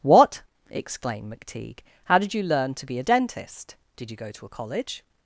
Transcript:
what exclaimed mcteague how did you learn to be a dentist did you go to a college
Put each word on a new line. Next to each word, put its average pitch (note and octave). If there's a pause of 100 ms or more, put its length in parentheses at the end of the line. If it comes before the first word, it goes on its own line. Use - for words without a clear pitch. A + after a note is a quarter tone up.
what G3 (260)
exclaimed A2
mcteague A2+ (240)
how F3+
did G3
you G#3+
learn C#3
to C3+
be B2
a B2+
dentist - (200)
did A#2
you A2
go G#2+
to A2
a -
college B2 (220)